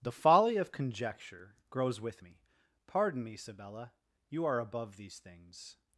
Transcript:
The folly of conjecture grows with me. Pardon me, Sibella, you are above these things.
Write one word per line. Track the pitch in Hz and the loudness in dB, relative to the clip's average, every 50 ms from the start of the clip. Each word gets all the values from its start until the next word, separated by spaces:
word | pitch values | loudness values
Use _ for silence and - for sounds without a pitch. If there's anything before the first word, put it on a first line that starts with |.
| - | -6
The | 123 | -8
folly | - - - 156 165 190 220 233 233 | -8 4 8 10 10 10 8 6 2
of | 202 175 - | 0 -2 -2
conjecture | - - 139 127 110 101 120 113 107 - - - 98 87 90 98 104 _ _ _ | -4 -4 -4 -4 -2 -4 -6 -6 -6 -8 -16 -18 -18 -18 -20 -20 -20 _ _ _
grows | - 131 131 127 117 104 | -2 0 0 0 0 -2
with | 107 113 - - | -6 -8 -8 -8
me. | 90 87 87 _ _ _ _ _ _ _ _ _ _ | -20 -20 -20 _ _ _ _ _ _ _ _ _ _
Pardon | - - 185 208 202 147 127 | -2 0 2 2 2 0 -4
me, | 117 110 110 | -6 -6 -10
Sibella, | - - - 104 95 101 98 104 113 120 120 _ _ _ _ _ _ _ _ | -12 -14 -14 -14 -14 -14 -12 -12 -12 -14 -14 _ _ _ _ _ _ _ _
you | 143 165 170 | -4 -2 0
are | 151 131 120 | 2 2 2
above | 117 107 117 117 117 107 98 | 0 -2 -4 -6 -6 -6 -10
these | 101 104 92 - - | -16 -16 -16 -16 -18
things. | _ 92 87 85 87 87 87 - - - - _ _ _ _ | _ -20 -20 -20 -20 -20 -18 -18 -18 -18 -20 _ _ _ _